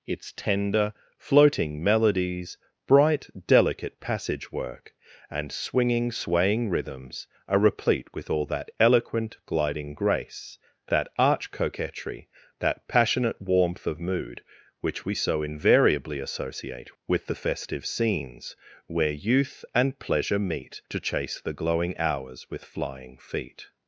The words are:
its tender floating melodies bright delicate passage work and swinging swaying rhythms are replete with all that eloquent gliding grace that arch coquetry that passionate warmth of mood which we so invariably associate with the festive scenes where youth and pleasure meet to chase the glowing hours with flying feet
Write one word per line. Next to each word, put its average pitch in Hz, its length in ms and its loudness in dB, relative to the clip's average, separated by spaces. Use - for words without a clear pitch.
its - 260 -6
tender 101 640 0
floating 92 680 4
melodies 92 720 2
bright 147 420 4
delicate 101 520 4
passage - 520 -4
work 65 440 -6
and 76 220 -6
swinging 120 600 0
swaying 101 580 0
rhythms 69 580 -6
are 101 120 4
replete 101 540 2
with 78 160 -8
all 78 160 0
that 73 340 -6
eloquent 113 680 2
gliding 76 480 -2
grace 90 640 -4
that 78 300 0
arch 135 340 2
coquetry 76 800 -6
that - 280 -2
passionate 120 540 0
warmth 92 460 2
of 78 120 -4
mood 82 440 -4
which - 240 -4
we 101 80 -2
so 80 300 -2
invariably 76 760 2
associate 65 720 -8
with 87 200 0
the - 80 -4
festive - 500 -6
scenes 73 680 -4
where 80 240 0
youth 113 540 -2
and 131 240 0
pleasure 82 400 0
meet 82 500 -4
to 95 120 -4
chase - 400 -6
the 82 120 -4
glowing 85 440 0
hours 69 520 -4
with 73 140 -8
flying 67 540 -8
feet - 520 -8